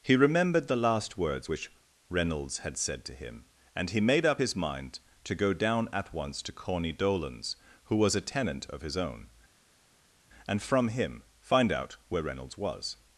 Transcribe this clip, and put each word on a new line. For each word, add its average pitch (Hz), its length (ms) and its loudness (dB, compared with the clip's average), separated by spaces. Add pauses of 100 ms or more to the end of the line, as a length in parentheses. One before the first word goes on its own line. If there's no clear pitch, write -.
He 131 140 6
remembered 160 520 4
the 123 140 2
last 113 360 2
words 76 340 0
which - 240 -4 (360)
Reynolds 80 500 0
had - 200 -6
said 65 260 -6
to 64 100 -10
him, 58 320 -14 (280)
and 90 160 -2
he 110 100 0
made 139 240 4
up 143 180 2
his 123 180 0
mind 69 420 -4 (240)
to - 120 -4
go 98 180 2
down 110 400 0
at 98 200 -6
once 73 300 -6
to 98 100 -8
Corney 85 400 -4
Dolan's, 76 640 -2 (280)
who 110 120 0
was 104 180 6
a 98 60 2
tenant 82 480 -4
of 73 140 -10
his 80 140 -6
own, 64 340 -6 (1160)
and 101 160 -2
from 127 260 2
him 95 340 -4 (180)
find 123 320 4
out 67 240 -4 (120)
where 85 140 0
Reynolds 65 340 -8
was. 87 400 -8 (200)